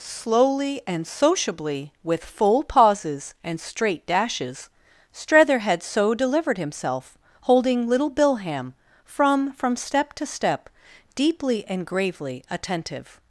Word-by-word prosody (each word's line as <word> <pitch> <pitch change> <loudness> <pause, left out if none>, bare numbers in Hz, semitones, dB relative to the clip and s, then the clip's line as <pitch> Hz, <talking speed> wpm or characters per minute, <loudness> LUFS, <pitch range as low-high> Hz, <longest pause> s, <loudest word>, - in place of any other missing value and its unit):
Slowly 270 +4 +1
and 165 -3 -4
sociably, 155 - -1
with 165 -1 -3
full 220 +6 +2
pauses 205 - +3
and 165 -1 -7
straight 200 -3 -3
dashes, 175 - -2 0.4
Strether 310 -4 +5
had 175 -6 -1
so 210 +4 +1
delivered 265 +1 0
himself; 145 -5 -6 0.2
holding 250 -2 +3
little 255 +5 +1
Bilham 195 - 0 0.3
from 280 -1 +2
from 255 -2 -2
step 285 +4 -2
to 300 - -7
step - - -3 0.4
deeply 270 -6 -1
and 185 -2 -5
gravely 175 -8 -4
attentive. 175 - -7
225 Hz, 115 wpm, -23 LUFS, 165-275 Hz, 0.4 s, Strether